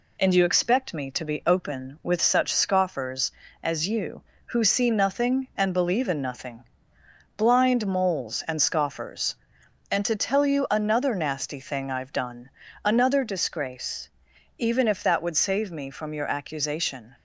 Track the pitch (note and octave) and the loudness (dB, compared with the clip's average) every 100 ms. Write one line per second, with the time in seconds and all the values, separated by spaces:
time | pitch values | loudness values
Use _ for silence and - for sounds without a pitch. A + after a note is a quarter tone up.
0 | _ - F#3+ F3+ F3 - - B3+ - D#3+ | _ 0 4 6 4 2 4 2 2 -8
1 | C3+ - D#3 D3+ - F3+ - C3 C3 C#3+ | -6 -6 -4 -2 2 2 0 -6 -8 -8
2 | E3+ F3 - F3+ - - - F#3+ F#3 - | -2 0 2 0 0 -2 2 2 2 -2
3 | B2+ C3 - - - _ E3 D#3+ E3 A3 | -6 -4 -6 -8 -20 _ -4 -4 -2 -2
4 | E3+ - _ _ - A#3+ A3 - B3 G#3+ | -4 -8 _ _ -4 0 2 2 2 2
5 | G3 - B3 C4 C4 - G3 F3+ F3 G3+ | 0 0 0 0 -2 -2 0 2 2 0
6 | B3 D#3 C3+ B2 B2+ A#2 - _ _ _ | 0 -2 -4 -6 -12 -14 -20 _ _ _
7 | - - _ - A3 B3 B3+ B3 G3+ F#3 | -20 -20 _ 0 4 6 4 2 2 2
8 | F#3 D#3 A#2 - - D#3 - D#3+ C#3+ - | 2 0 -4 -6 -4 -2 0 2 0 -2
9 | A2 - - - _ _ _ _ _ G3+ | -10 -6 -6 -6 _ _ _ _ _ -2
10 | G3+ G#3+ - C#4 C#4+ C#4 C#4 G#3+ G#3+ A3+ | 0 -2 2 2 4 2 2 0 2 2
11 | C4+ G3 D3+ C3+ - C#3 - C#3 C3+ C3 | 2 0 -2 -2 -6 -10 -4 -4 -2 -6
12 | C3 C#3+ B2 A#2+ B2 _ - - G#3 A#3 | -4 -4 -4 -8 -16 _ -20 -4 2 4
13 | B3+ C#4 B3 F#3+ - E3+ C3+ B2+ - - | 4 2 0 -2 -4 -4 -6 -6 -10 -10
14 | - _ _ _ _ - A3+ A#3 A#3 G3 | -14 _ _ _ _ -4 0 2 2 2
15 | G3 E3+ E3+ D#3 - G3 G#3 D#3+ C3+ - | 2 2 0 -2 0 -2 -2 -6 -8 -8
16 | D3+ D3+ D3 C#3+ - D#3 C3+ D3+ - C3 | -6 -4 -4 -4 -6 -6 -4 -4 -4 -6
17 | A2 B2 | -16 -20